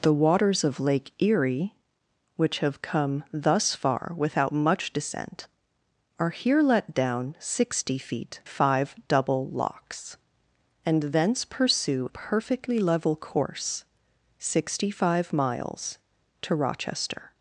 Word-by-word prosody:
The 155 - +6
waters 180 +6 +4
of 145 -5 0
Lake 140 -1 0
Erie, 175 - +2 0.6
which 160 -1 +1
have 145 -3 -2
come 145 -3 -1
thus 155 +6 +3
far 135 +5 -2
without 145 -2 +1
much 155 +5 +1
descent, 145 +1 -6 0.7
are 170 +1 0
here 275 - +3
let 220 - +3
down 130 +2 -1
sixty 175 - -1
feet 120 -3 -8
five 140 +3 +1
double 135 -1 +2
locks, - - -6 0.7
and 160 -2 +2
thence 160 - +2
pursue 145 - +2
perfectly 240 +2 -2
level 165 -5 +2
course, 155 - -3 0.5
sixty 165 +5 -1
five 175 -3 0
miles, 135 -5 -2 0.5
to - - -1
Rochester. - - -3
155 Hz, 115 wpm, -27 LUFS, 140-185 Hz, 0.7 s, The